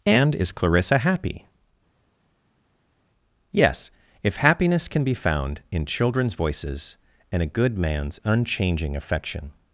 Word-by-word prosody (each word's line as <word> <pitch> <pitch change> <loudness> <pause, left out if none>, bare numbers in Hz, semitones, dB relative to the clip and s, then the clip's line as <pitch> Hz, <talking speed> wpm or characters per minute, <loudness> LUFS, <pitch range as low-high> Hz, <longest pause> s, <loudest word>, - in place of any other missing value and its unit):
And 150 -8 +5
is 95 -8 +1
Clarissa 90 +8 +4
happy? 120 - -2 2.1
Yes, - - +3 0.3
if 105 - -1
happiness 170 +3 +4
can 150 -4 0
be 130 - +1
found 75 - -3
in 80 -5 -3
children's 120 - 0
voices 75 -3 -3 0.3
and 85 - 0
a 75 - -6
good 120 -2 +1
man's 75 -4 -3
unchanging 95 -9 0
affection. 70 0 -6
90 Hz, 115 wpm, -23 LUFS, 75-130 Hz, 2.1 s, And